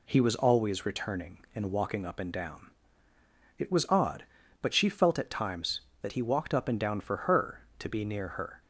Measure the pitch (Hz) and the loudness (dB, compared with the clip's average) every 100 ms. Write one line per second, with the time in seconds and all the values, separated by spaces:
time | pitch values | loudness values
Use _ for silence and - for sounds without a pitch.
0 | - 135 120 110 127 120 107 92 101 - | 4 4 4 4 6 6 4 -2 -4 -4
1 | - 95 82 87 - 110 101 101 98 104 | -4 -6 -6 -16 -12 -6 -2 -2 -2 -2
2 | 87 - 90 90 85 76 - _ _ _ | -4 -6 -6 -6 -6 -10 -20 _ _ _
3 | _ _ _ _ _ _ 143 175 - 190 | _ _ _ _ _ _ 0 0 4 2
4 | 107 71 - _ _ _ - - 202 - | 2 -4 -14 _ _ _ -2 2 2 4
5 | 175 - - - 104 87 82 - - _ | 4 4 -4 -4 -4 -4 -6 -8 -12 _
6 | 107 127 117 139 - 135 - 113 107 104 | -6 -4 0 -2 0 -2 0 -2 -2 -4
7 | - 98 - 175 - - - - - 110 | -4 -4 2 2 0 -12 -20 -12 -6 -4
8 | 104 104 92 - 82 - | -4 -4 -6 -8 -10 -12